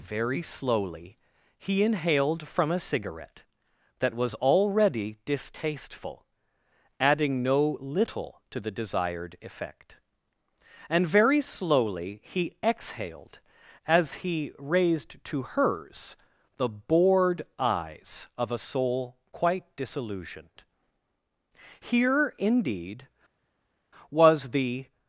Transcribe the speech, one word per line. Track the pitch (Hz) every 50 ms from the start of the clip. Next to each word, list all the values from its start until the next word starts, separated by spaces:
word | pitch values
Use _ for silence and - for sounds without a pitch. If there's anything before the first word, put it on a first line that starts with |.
Very | - - 107 110 117 120 131 165
slowly | 165 - - - 143 127 117 107 98 90 82 80 85 92 - _ _ _ _ _ _ _ _
he | _ - - 196 196 202
inhaled | 226 220 175 147 170 156 139 139 143 165 160 156
from | - - - 160 147
a | 170 180
cigarette | - - - 120 98 95 82 82 76 - _ - _ _ _ _ _ _ _ _ _ _ _ _
that | - 127 -
was | 117 123 120 -
already | - 131 131 147 185 202 208 196 214 214 196 135 113 101 107 107 _ _
distasteful | - 143 135 - - - - - 156 151 135 - - - - - 85 67 - _ _ _ _ _ _ _ _ _ _ _ _ _ _ _ _
adding | 131 139 151 147 151 139 135 127
no | 123 131 135 143 147 151 147 -
little | 135 135 143 180 226 - - 107 80 - - _ _ _
to | - 127
the | 101 107
desired | 98 117 113 104 - 95 90 87 87 85 87 87 - _
effect | - - - - 98 73 - _ - _ - _ _ _ _ _ _ _ _ _ _ _ _ _ _ _ - - - -
and | 156 175 180
very | 160 165 208 220 254 285 294
slowly | 269 - - - 190 170 151 135 117 107 95 87 85 95 104 107 _
he | - - 180 175 - _ _ -
exhaled | 220 233 - - - - 127 104 87 80 73 71 - - - _ _ _ _ _ - - - _
as | - 160 175 165 - - - -
he | 180 170 160 147 117 -
raised | - 143 139 165 185 185 175 165 151 - - - - _
to | - - 139 123
hers | - - 277 277 175 98 82 73 69 - - - - - _ _ _ _ _ _ _ _
the | - 131 120
bored | 107 104 - - 160 170 180 190 190 185 185 180 180 165 151 _ _
eyes | - 135 120 101 87 82 80 78 - _ - - - - _ _
of | - 123 107
a | 120 117
soul | - - - 135 131 127 123 131 127 123 - _ _ _
quite | - - 180 170 185 190 - _ _
disillusioned. | - 135 - - 143 123 107 101 95 87 - - 80 78 _ _ - _ _ _ _ _ _ _ _ _ _ _ _ _ _ _ _ _ _ _ _ - - - _
Here, | - - 240 240 247 254 269 294 302 262 - -
indeed, | - 214 240 254 196 139 104 87 85 92 104 123 - _ _ _ _ _ _ _ _ _ _ _ _ _ _ _ _ _ _ - - _
was | 147 156 165 160 160 147 131 127
the | 120 139 131 123 123 131 131 _ _ _ _